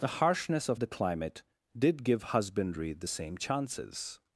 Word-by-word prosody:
The 135 -1 -1
harshness 160 -2 +3
of 125 -2 +1
the 120 - 0
climate 85 -6 -2 0.3
did 145 +1 +4
give 120 -4 +4
husbandry 95 -7 0
the 85 +3 -8
same 85 0 -4
chances. 135 -2 -3
115 Hz, 150 wpm, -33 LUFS, 90-135 Hz, 0.3 s, did